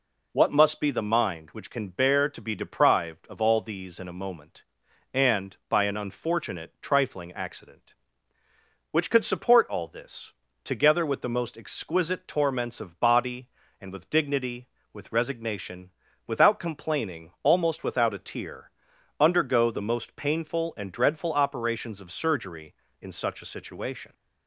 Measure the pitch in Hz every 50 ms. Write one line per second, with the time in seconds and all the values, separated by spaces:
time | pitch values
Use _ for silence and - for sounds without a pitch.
0 | _ _ _ _ _ _ _ 127 156 147 147 147 156 151 - - 151 147 123 113
1 | 104 104 113 120 117 98 85 80 80 80 - 113 101 - - 120 107 95 87 -
2 | 131 135 139 143 143 147 - - 101 110 107 95 101 87 - - 147 139 117 92
3 | 85 85 80 _ _ - 104 - 113 113 113 113 92 113 104 95 92 92 85 -
4 | 92 90 87 92 98 98 90 78 73 76 _ - _ _ _ _ _ _ _ _
5 | _ _ - 131 135 127 113 98 98 98 - _ _ _ 113 104 101 101 98 104
6 | 104 98 - - - 160 170 165 - - 98 85 82 - _ _ - - 147 143
7 | 139 - - 95 87 87 90 - 92 87 - - - 73 73 78 _ _ _ _
8 | _ _ _ _ _ _ _ _ _ _ _ _ _ _ _ _ _ _ - 160
9 | 170 - - 226 185 - 196 - - - 240 240 - - 104 90 85 80 - 82
10 | 71 - - - - - _ _ _ _ _ _ _ - 131 107 139 151 156 170
11 | 165 147 139 - - 123 117 123 123 113 - 117 107 - - - - - 156 185
12 | 170 156 180 - _ - - 151 147 139 131 127 120 120 - - 104 87 85 _
13 | - 120 120 123 120 123 123 123 127 _ _ _ _ _ _ _ 104 95 92 92
14 | - _ - 156 151 143 139 135 131 123 120 120 123 _ _ _ _ _ _ 107
15 | - - - 117 120 123 135 117 113 113 107 98 - - 92 90 90 92 _ _
16 | _ _ _ _ _ - - - 156 196 202 - - 170 156 - - 156 156 143
17 | 117 95 85 82 82 80 _ _ - 143 165 185 175 165 156 - - 127 - 127
18 | 117 113 101 92 _ - - 131 98 82 73 67 - _ _ _ _ _ _ _
19 | _ _ _ _ 147 170 180 180 156 120 127 120 117 117 104 - 101 107 117 120
20 | - - _ - - 143 156 165 160 - - 165 165 165 - - 104 95 87 -
21 | 120 143 165 - - 170 120 143 143 - - 127 117 117 117 110 - 117 87 90
22 | 95 85 - - - 165 156 123 - 95 85 80 78 78 _ _ _ _ _ _
23 | - 95 87 - - 101 - - - - - 101 87 - 92 90 107 131 131 -
24 | - - _ _ _ _ _ _ _